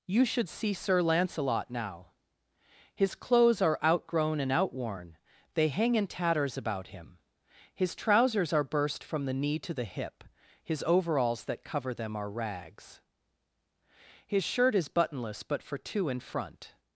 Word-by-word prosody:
You 225 Hz, +8 st, +5 dB
should 235 Hz, -5 st, -1 dB
see 210 Hz, +3 st, -2 dB
Sir 185 Hz, -1 st, +2 dB
Lancelot 165 Hz, -5 st, +1 dB
now. 105 Hz, -8 st, -6 dB, 0.9 s
His 195 Hz, -1 st, +1 dB
clothes 235 Hz, -3 st, +5 dB
are 155 Hz, -1 st, +3 dB
outgrown 160 Hz, -1 st, +2 dB
and 135 Hz, -2 st, -1 dB
outworn. 115 Hz, -, -2 dB, 0.4 s
They 155 Hz, -1 st, +3 dB
hang 225 Hz, -, +2 dB
in 210 Hz, -3 st, +2 dB
tatters 165 Hz, -7 st, 0 dB
about 95 Hz, -4 st, -4 dB
him. 85 Hz, +1 st, -16 dB, 0.5 s
His 185 Hz, -2 st, -1 dB
trousers 210 Hz, -, +3 dB
are 150 Hz, -1 st, +4 dB
burst 145 Hz, +1 st, -1 dB
from 150 Hz, -4 st, -4 dB
the 130 Hz, -, -2 dB
knee 145 Hz, +3 st, -1 dB
to 170 Hz, -, -6 dB
the 125 Hz, -5 st, -4 dB
hip, 95 Hz, -, -8 dB, 0.4 s
his 155 Hz, -3 st, -3 dB
overalls 155 Hz, -10 st, +2 dB
that -, -, -5 dB
cover 130 Hz, -4 st, -4 dB
them 110 Hz, -2 st, -6 dB
are 105 Hz, -1 st, -4 dB
rags. 100 Hz, -6 st, -8 dB, 1.2 s
His 200 Hz, -2 st, +1 dB
shirt 250 Hz, +5 st, +3 dB
is 180 Hz, -7 st, +2 dB
buttonless 130 Hz, -11 st, -1 dB
but 145 Hz, -, -3 dB
for 140 Hz, -, -6 dB
two 190 Hz, +2 st, -2 dB
in 125 Hz, -1 st, -3 dB
front. -, -, -8 dB
155 Hz, 155 wpm, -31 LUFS, 120-185 Hz, 1.2 s, You